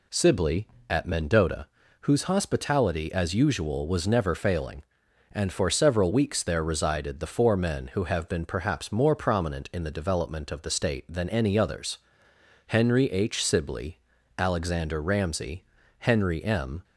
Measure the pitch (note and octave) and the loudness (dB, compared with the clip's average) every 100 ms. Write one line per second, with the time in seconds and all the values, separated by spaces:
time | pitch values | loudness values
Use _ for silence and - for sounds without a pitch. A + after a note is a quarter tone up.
0 | _ - F3 A#2 D#2 E2+ G#2+ - - E2 | _ 4 4 4 2 0 -4 -18 -2 -2
1 | F2 E2 D2+ A2 E2 - - _ _ _ | 0 -2 4 4 4 -2 -12 _ _ _
2 | - C#3+ - G3 - B2 - D3 G#2+ D#2+ | 0 0 2 0 0 -2 0 2 2 0
3 | D#2 F#2 E2+ G2 D3+ A2+ D#2 C#2 D2+ F2+ | -2 0 0 4 2 2 -2 -2 -2 -2
4 | F#2+ A#2+ F#2 D#2 G#2 E2+ C2 C2+ - _ | 2 2 2 0 0 0 -2 -10 -20 _
5 | _ _ _ G#2+ G2 - F2+ - D#3 A2 | _ _ _ -4 -2 0 0 4 4 6
6 | F2+ A#2 C#3+ - - E2+ D#2+ D#2 D#2+ D2+ | 4 4 0 -2 -2 0 0 0 0 -2
7 | D2 C#2+ D#2+ - A#2+ G2 F2 C#2 C2 G#2 | -4 -8 -6 2 2 4 0 -4 -4 -4
8 | F2 F2+ E2 E2+ E2 F#2+ G2+ D#2 - G#2 | -2 -2 -2 -6 -4 -4 -2 -4 -4 0
9 | D3 D3+ - G#2 D#2+ C2+ C2+ F2+ D#2 D2 | 2 2 0 0 -2 -6 -8 -6 -6 -6
10 | D#2+ F2+ D2+ D#2 D2+ D#2+ D#2 - F2 C2 | -2 -2 -2 -6 -8 -10 -6 -4 -4 -4
11 | - E2+ F2 A2 A2 G2+ F2+ G1+ - - | -6 -6 -2 0 2 2 0 -2 -8 -12
12 | _ _ _ _ _ _ - A2+ A#2 B2 | _ _ _ _ _ _ -2 2 4 4
13 | C#3 F#2 A2 - - F#2+ C#2+ A#1+ C#2+ - | 2 0 -2 -2 0 0 0 -8 -10 -12
14 | _ _ _ - F#2 F2 E2 E2+ D#2+ D#2 | _ _ _ -2 0 0 -2 -2 -2 -4
15 | D#2 G2+ F#2 - A#1+ F2+ _ _ _ _ | -2 0 0 -4 -8 -10 _ _ _ _
16 | - A2+ F#2+ D#2+ G#2+ F#2 C2 D#2 - | 0 2 2 -2 -2 -2 -4 -8 -12